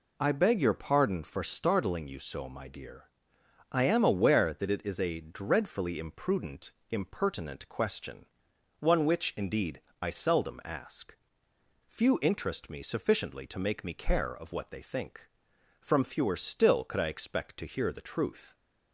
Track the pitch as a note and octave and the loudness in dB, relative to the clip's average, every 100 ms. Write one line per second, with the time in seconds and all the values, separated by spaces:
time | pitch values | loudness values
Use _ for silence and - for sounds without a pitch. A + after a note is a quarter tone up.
0 | _ _ C#3+ C#3 F#3+ A#3 B2+ F#2+ - C#3+ | _ _ -2 4 4 4 2 2 2 4
1 | C3 F2+ - F#2+ F2 - E3 G3 A#2 F2 | 4 0 -4 -6 -6 -2 2 2 2 -2
2 | C#2+ C2+ - D#2 C2+ C2+ C2+ C2+ - A#1+ | -4 -10 -8 -8 -8 -10 -12 -12 -14 -16
3 | _ _ _ _ _ _ _ C3 C3+ A#3 | _ _ _ _ _ _ _ 0 4 4
4 | G3 F#2 A#2+ C#3+ F2 D2+ F#2 G2+ G#2 F#2+ | 4 6 6 6 4 0 -2 0 -2 -2
5 | F2+ E2 D#2 - G2+ G3 G3+ - F2 D#2 | -2 -2 -10 -10 0 0 0 -4 -4 -4
6 | E2 - - F#3+ F2 C2+ - _ _ G#2+ | -6 -6 -2 -2 -2 -10 -14 _ _ -6
7 | F#2+ - G3 - D#2 C2+ - - G#2+ - | -6 -2 -2 -2 -8 -10 -12 -4 -4 -4
8 | - G#1+ - _ _ _ _ _ D3+ E3+ | -10 -14 -20 _ _ _ _ _ 2 4
9 | D3+ E3+ - - G2 G#2+ F2 C#2+ _ _ | 4 0 -2 -4 -2 0 -2 -6 _ _
10 | F2 - - E3 - B1 - D#2 - - | -6 -2 2 2 0 -8 -10 -10 -10 -16
11 | - _ _ _ _ _ _ _ _ - | -16 _ _ _ _ _ _ _ _ 2
12 | A#3+ A#3+ D3+ G#3 F#2+ - - D2 - A2+ | 4 4 2 0 -4 -6 -10 -10 -6 -2
13 | - G#3+ D#2 C2+ C#2 F#2 G2 G#2+ F2+ D#2+ | 2 2 0 -8 -8 -4 -2 -2 -6 -2
14 | - - C2 A#1+ E2 D#2+ - C2 - C3 | 2 2 0 -6 -6 -6 -6 -12 -6 -6
15 | G2 - - _ _ _ _ _ - D3 | -6 -12 -20 _ _ _ _ _ 0 2
16 | B2+ - A#2 F2 - - A3 D#2+ - F#2+ | 2 0 0 0 -4 2 4 4 0 -2
17 | D#2+ - - E2+ - - D#2+ - G#2+ - | -2 -4 -4 -6 -6 -12 -8 -2 -2 -4
18 | - - C#3+ - - _ _ _ _ | -8 -2 -2 -4 -20 _ _ _ _